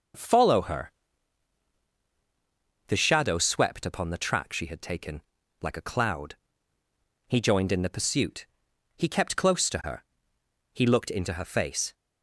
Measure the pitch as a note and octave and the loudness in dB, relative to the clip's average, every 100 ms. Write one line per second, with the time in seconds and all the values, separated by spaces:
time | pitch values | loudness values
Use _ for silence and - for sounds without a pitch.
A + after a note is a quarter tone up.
0 | _ - - A#3 A#3 A2 F2 D2 - _ | _ -16 4 6 8 4 2 -6 -8 _
1 | _ _ _ _ _ _ _ _ _ _ | _ _ _ _ _ _ _ _ _ _
2 | _ _ _ _ _ _ _ _ _ G2+ | _ _ _ _ _ _ _ _ _ 0
3 | - D#3 C#3 E2+ - - A#2+ - F2+ - | 2 2 2 0 0 2 0 0 -8 -6
4 | E2+ F2 - G2+ - - D#2+ E2 - F2 | -6 -4 -2 -2 -2 -8 -8 -10 -8 -8
5 | - D2+ _ _ _ _ D#2+ D#2+ - - | -6 -12 _ _ _ _ -6 -6 -4 0
6 | A2+ D2+ D2+ - _ _ _ _ _ _ | 0 -2 -8 -16 _ _ _ _ _ _
7 | _ _ _ B2 A2+ G2 F#2+ F#2+ F2+ - | _ _ _ 0 4 2 2 0 0 -2
8 | - C#3+ G2+ - - _ _ _ _ - | -2 0 -2 -4 -18 _ _ _ _ -4
9 | E3+ - - - F#3 F3+ - F2 D2 A#1+ | -2 0 -2 2 2 2 0 -2 -6 -10
10 | _ _ _ _ _ _ _ - B2 A#2+ | _ _ _ _ _ _ _ 0 4 4
11 | - G2 F2+ F2 E2+ A#2 D2 - - _ | 0 -4 -4 -6 -4 -2 -2 -4 -8 _
12 | _ _ | _ _